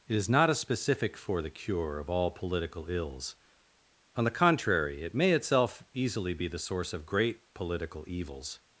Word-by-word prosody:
It 110 - 0
is 105 0 0
not 150 +6 +7
a 155 - +4
specific - - 0
for - - -2
the - - -6
cure 75 -3 -4
of 75 - -9
all 90 0 +1
political 85 -3 -5
ills; 75 -8 -4 0.8
on 120 - +1
the 115 - +3
contrary, 120 - +4
it 85 - -7
may 175 +8 +5
itself 130 -6 +3
easily 115 -8 -1
be 90 +1 -3
the 85 - -7
source 90 0 -4
of 80 -4 -7
great 110 +7 0
political 85 -4 -6
evils. 85 -7 -8
90 Hz, 175 wpm, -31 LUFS, 80-115 Hz, 0.8 s, not